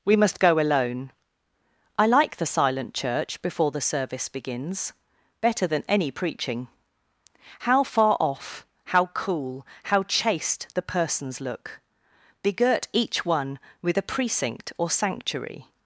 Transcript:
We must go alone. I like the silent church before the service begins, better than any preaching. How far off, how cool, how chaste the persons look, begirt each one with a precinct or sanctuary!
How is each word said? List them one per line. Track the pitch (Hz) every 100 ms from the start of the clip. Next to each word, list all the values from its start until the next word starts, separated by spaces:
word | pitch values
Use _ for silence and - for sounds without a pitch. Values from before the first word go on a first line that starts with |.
We | -
must | 208 208 -
go | 180 160
alone. | 151 143 123 123 131 _ _ _ _ _ _ _ _ -
I | 220
like | 247 311 -
the |
silent | 165 - 139 131 123
church | - 127 123 - -
before | 143 - 151
the | 143
service | - 143 131 127 -
begins, | 135 131 120 147 190 - _ _ _ _ _
better | 233 226 170
than | 151 -
any | 202 151
preaching. | - 175 - - 117 127 _ _ _ _ _ _ _ - -
How | - 262
far | 277 - 214 -
off, | 147 139 - - - _
how | - 180 180
cool, | - - 170 131 131 - -
how | - 202
chaste | 190 - - 160 - - -
the | -
persons | - 180 165 - 135 127
look, | 131 117 - - _ _ _ _ _ _
begirt | 202 190 247 247 -
each | 240 233 -
one | 175 156 135 139 - _
with | 175 175
a |
precinct | - - 247 - 120 117 - -
or | 165
sanctuary! | - 202 - - 139 - - - _